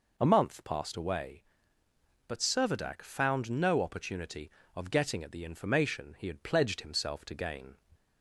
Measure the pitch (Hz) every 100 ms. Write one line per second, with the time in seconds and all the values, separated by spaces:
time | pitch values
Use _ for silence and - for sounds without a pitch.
0 | _ _ 135 214 131 - - 78 76 -
1 | 85 87 67 71 _ _ _ _ _ _
2 | _ _ - 117 - 254 254 139 65 -
3 | - - 135 135 113 120 180 156 87 92
4 | - 92 82 - 76 - _ - 92 147
5 | 143 98 76 85 82 82 101 143 143 -
6 | 71 - 95 - - 165 127 - - 76
7 | 73 73 - 76 87 71 65 69 _ -
8 | _ _